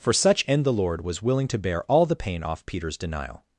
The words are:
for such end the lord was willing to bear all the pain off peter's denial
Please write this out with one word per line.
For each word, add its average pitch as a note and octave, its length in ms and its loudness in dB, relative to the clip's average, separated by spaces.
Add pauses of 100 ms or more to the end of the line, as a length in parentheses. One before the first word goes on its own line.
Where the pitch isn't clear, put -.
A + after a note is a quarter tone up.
for A#2+ 120 2
such G3 340 4
end C#3+ 180 2
the C3+ 80 2
lord F2 320 0
was F2 180 -4
willing C3 260 0
to A#2+ 100 -2
bear F2+ 260 -2
all D#3+ 220 4
the D#3+ 100 0
pain F2 260 -6
off D#2+ 240 -6
peter's E2 300 -6
denial D2+ 480 -8 (140)